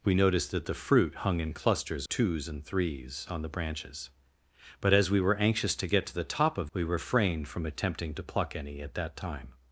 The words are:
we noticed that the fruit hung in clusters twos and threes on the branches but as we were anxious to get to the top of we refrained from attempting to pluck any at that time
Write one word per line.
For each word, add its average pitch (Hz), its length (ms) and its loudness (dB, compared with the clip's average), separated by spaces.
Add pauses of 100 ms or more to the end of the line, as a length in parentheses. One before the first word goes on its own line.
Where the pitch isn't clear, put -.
we 95 120 6
noticed 92 340 4
that 87 160 -4
the 82 80 -4
fruit 95 400 4
hung 90 260 0
in 78 140 -2
clusters 85 540 0
twos 82 380 0
and 76 180 -8
threes 71 640 -4
on 82 140 -6
the 80 60 -6
branches 80 600 -8 (720)
but 98 140 6
as 98 160 6
we 101 100 4
were 95 180 2
anxious 104 380 2
to 92 120 -6
get 92 180 2
to - 80 -14
the 85 100 -2
top 156 320 0
of 78 160 -4
we 90 100 -2
refrained 85 640 0
from - 180 -6
attempting 80 520 -4
to - 80 -8
pluck - 320 -2
any 73 260 -8
at 71 140 -10
that 80 200 -6
time 73 380 -8 (180)